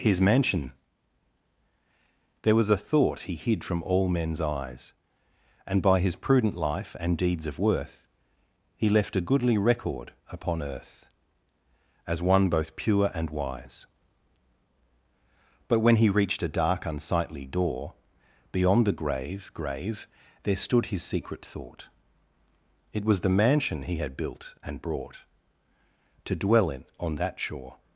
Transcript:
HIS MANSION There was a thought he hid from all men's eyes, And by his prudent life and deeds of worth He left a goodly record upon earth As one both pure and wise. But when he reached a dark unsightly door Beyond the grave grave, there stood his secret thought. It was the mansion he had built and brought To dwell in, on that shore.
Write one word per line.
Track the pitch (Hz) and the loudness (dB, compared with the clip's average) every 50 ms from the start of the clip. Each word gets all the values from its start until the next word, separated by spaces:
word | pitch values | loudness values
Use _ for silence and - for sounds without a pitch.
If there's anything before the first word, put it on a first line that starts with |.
HIS | - 113 95 90 | 2 2 2 4
MANSION | 92 98 113 135 131 - - 85 69 64 - _ _ _ _ _ _ _ _ _ _ _ _ _ _ _ _ _ _ _ _ _ _ _ _ _ _ _ _ _ _ _ _ _ | 4 4 4 4 2 0 -2 -4 -4 -6 -12 _ _ _ _ _ _ _ _ _ _ _ _ _ _ _ _ _ _ _ _ _ _ _ _ _ _ _ _ _ _ _ _ _
There | - 110 107 | 2 4 4
was | 113 107 101 | 4 4 4
a | 104 95 - | 2 0 2
thought | - - 151 123 78 71 - - - | 0 2 4 4 2 0 -4 -8 -8
he | 87 | -8
hid | 80 - 117 110 87 - | -4 -2 -2 -2 -2 -2
from | - 87 85 - | -4 -4 -4 0
all | - 92 95 95 | 0 2 2 2
men's | 92 87 85 82 82 80 76 | 2 0 0 0 -2 -2 -2
eyes, | 82 76 76 69 67 65 64 65 - - _ _ _ _ _ _ _ _ _ _ _ _ _ _ _ | -2 -2 -2 -4 -6 -8 -10 -14 -16 -18 _ _ _ _ _ _ _ _ _ _ _ _ _ _ _
And | - 95 98 85 | -2 -2 2 4
by | 98 95 92 | 4 4 4
his | 90 92 85 | 2 0 -2
prudent | - - - 135 131 110 107 67 | -4 0 2 4 4 4 2 -2
life | 80 82 73 76 90 - - - - | 0 -2 -2 -2 -4 -6 -10 -10 -4
and | 85 85 87 80 | -2 -2 0 2
deeds | 90 90 90 80 78 | 2 0 0 -2 -4
of | 76 69 82 | -8 -4 0
worth | 98 110 92 71 71 - - _ _ _ _ _ _ _ _ _ _ _ _ _ _ _ _ | 0 2 2 0 -2 -8 -14 _ _ _ _ _ _ _ _ _ _ _ _ _ _ _ _
He | _ 113 104 | _ 0 2
left | 104 107 104 - - | 4 2 2 2 -2
a | 98 87 | -2 0
goodly | 87 135 135 120 123 117 104 | 2 0 2 2 2 2 4
record | 98 117 120 - - 87 69 62 60 - _ _ _ - | 4 2 2 2 -2 -6 -6 -6 -10 -14 _ _ _ -16
upon | - - - 90 85 80 73 | -16 -6 -4 -4 -2 -2 -4
earth | 69 69 64 - - - _ _ _ _ _ _ _ _ _ _ _ _ _ _ _ _ _ _ _ _ _ _ | -6 -8 -10 -12 -16 -20 _ _ _ _ _ _ _ _ _ _ _ _ _ _ _ _ _ _ _ _ _ _
As | - 85 80 | -6 -4 -2
one | 87 90 95 98 98 92 | 2 4 4 4 4 4
both | 85 80 78 - _ | 2 0 0 -2 _
pure | - - 113 104 101 101 - - | -6 -2 0 2 2 2 0 0
and | 85 82 76 | -4 -6 -4
wise. | 76 73 71 67 65 62 65 - - - - _ _ _ _ _ _ _ _ _ _ _ _ _ _ _ _ _ _ _ _ _ _ _ _ _ _ _ _ _ _ _ _ _ _ _ _ | -4 -6 -6 -6 -6 -10 -12 -16 -18 -18 -18 _ _ _ _ _ _ _ _ _ _ _ _ _ _ _ _ _ _ _ _ _ _ _ _ _ _ _ _ _ _ _ _ _ _ _ _
But | _ 120 113 | _ 0 4
when | 110 117 117 | 6 4 6
he | 110 113 104 | 6 6 4
reached | 95 104 104 98 - - | 4 4 2 2 -2 -4
a | 87 80 73 | -4 -4 -2
dark | 85 80 82 90 85 - | 0 0 0 0 -2 -2
unsightly | 82 76 73 - - 92 85 82 - 78 71 69 | -6 -6 -6 -4 0 0 0 0 -2 -8 -10 -10
door | 67 67 90 90 80 64 64 69 - - _ _ _ _ _ _ _ _ _ _ _ | -4 -2 0 0 0 -2 -4 -8 -10 -12 _ _ _ _ _ _ _ _ _ _ _
Beyond | - 95 90 90 98 117 113 | -2 2 4 4 4 4 4
the | 104 85 80 | 2 0 -2
grave | 80 73 69 65 65 73 95 98 - - _ | -2 -4 -2 -4 -6 -8 -10 -10 -12 -14 _
grave, | - 78 71 69 67 80 104 110 - - _ _ _ _ _ _ _ | -8 -6 -6 -6 -6 -6 -6 -6 -8 -12 _ _ _ _ _ _ _
there | _ 104 98 | _ -2 -2
stood | 92 - - 127 120 113 | -2 0 2 2 2 2
his | - 104 90 - | 0 -6 -6 -4
secret | - - 87 - - - - - | -4 -4 -6 -4 -6 -12 -12 -12
thought. | - - - 65 60 - - - - _ _ _ _ _ _ _ _ _ _ _ _ _ _ _ _ _ _ _ _ | -12 -12 -12 -12 -12 -16 -20 -20 -20 _ _ _ _ _ _ _ _ _ _ _ _ _ _ _ _ _ _ _ _
It | - 107 101 | -6 -2 2
was | 107 104 95 | 2 0 2
the | - 95 95 | 2 2 4
mansion | 98 107 123 143 151 - - - 71 64 | 4 4 4 4 2 0 -2 -6 -6 -4
he | - 87 | -4 -4
had | 78 78 67 67 | -4 -4 -6 -4
built | 69 80 71 - - - - - _ - | -6 -6 -6 -6 -10 -16 -20 -20 _ -10
and | - 73 71 | -10 -10 -6
brought | - 82 78 69 64 65 - - - _ _ _ _ _ _ _ _ _ _ _ _ _ _ _ _ _ _ _ _ | -6 -6 -6 -6 -6 -10 -16 -20 -20 _ _ _ _ _ _ _ _ _ _ _ _ _ _ _ _ _ _ _ _
To | - 95 | -6 -4
dwell | 82 98 98 113 117 98 80 | -2 2 4 4 4 4 2
in, | 67 67 71 _ _ - | -2 -8 -12 _ _ -6
on | 87 82 76 | -4 -4 -2
that | 73 87 92 - - | -2 -2 -4 -4 -8
shore. | - - 78 69 64 64 - _ _ _ _ | -10 -8 -8 -10 -12 -14 -18 _ _ _ _